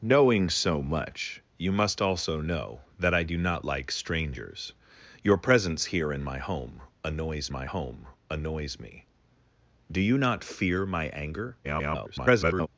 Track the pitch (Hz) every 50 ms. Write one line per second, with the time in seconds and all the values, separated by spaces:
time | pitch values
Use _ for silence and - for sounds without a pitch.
0 | 110 110 127 143 143 127 117 101 92 85 - - - 92 82 73 69 69 76 78
1 | - - - - - - - - _ _ _ _ 85 92 95 101 107 101 - -
2 | 107 95 92 87 - - 80 78 78 80 87 76 57 50 58 65 - _ - -
3 | 90 87 87 85 82 80 85 85 85 90 85 - - 73 69 69 67 - - -
4 | - - 85 80 80 73 65 58 50 50 50 - - - - _ _ - - -
5 | - - - - - 101 101 90 - 127 127 120 92 87 80 78 - - - 87
6 | 78 73 71 69 71 69 65 67 - - 92 73 62 60 - 62 - - _ _
7 | - 78 78 78 80 80 78 76 71 - 71 65 65 73 - 92 73 62 62 -
8 | - - - _ _ _ 80 78 76 78 78 78 76 71 - - 55 - - -
9 | - _ _ _ _ _ _ _ _ _ _ _ _ _ _ _ _ _ 80 92
10 | 98 107 123 139 135 123 113 95 - - - - 101 90 87 92 98 95 90 82
11 | 78 73 - 71 76 76 78 101 113 127 - _ - - 76 80 76 76 78 -
12 | 50 - - - 123 127 123 110 98 - 92 92 82 - _